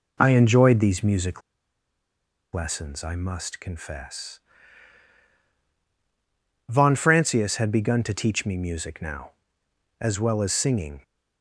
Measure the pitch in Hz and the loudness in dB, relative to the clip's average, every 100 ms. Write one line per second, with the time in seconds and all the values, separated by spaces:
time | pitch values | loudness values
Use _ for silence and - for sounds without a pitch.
0 | _ _ 131 127 117 127 127 113 104 92 | _ _ 0 2 4 6 6 4 2 0
1 | 104 98 90 - _ _ _ _ _ _ | -2 -2 -4 -8 _ _ _ _ _ _
2 | _ _ _ _ _ 90 78 - 76 71 | _ _ _ _ _ -8 -6 -8 -10 -10
3 | 80 85 92 90 - - - 82 - 73 | -8 -6 -4 -6 -10 -10 -10 -10 -10 -12
4 | - - - - _ _ - - - _ | -12 -14 -14 -18 _ _ -20 -20 -20 _
5 | _ _ _ _ _ _ _ _ _ _ | _ _ _ _ _ _ _ _ _ _
6 | _ _ _ _ _ _ - 117 143 135 | _ _ _ _ _ _ 0 4 6 6
7 | 160 160 156 120 104 - 107 110 107 120 | 6 4 4 2 0 0 0 2 2 0
8 | 113 98 117 101 104 90 87 82 82 78 | 0 0 -2 -2 -4 -2 -2 -4 -6 -8
9 | 80 71 65 _ _ _ _ _ _ _ | -8 -8 -12 _ _ _ _ _ _ _
10 | 117 101 113 107 98 - 139 120 76 71 | -2 0 0 0 0 0 0 0 -2 -12
11 | _ _ _ _ | _ _ _ _